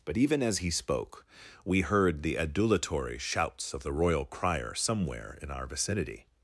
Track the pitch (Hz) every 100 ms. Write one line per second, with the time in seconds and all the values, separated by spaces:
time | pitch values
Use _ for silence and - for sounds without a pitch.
0 | - 98 143 151 120 92 90 - - 65
1 | - - _ - - - - 92 90 101
2 | 92 76 80 64 78 73 110 95 - 76
3 | 62 58 - - 82 - - 67 73 71
4 | 87 78 67 - 92 78 58 - - 110
5 | 82 58 52 - 71 65 65 76 - 104
6 | 76 50 _ _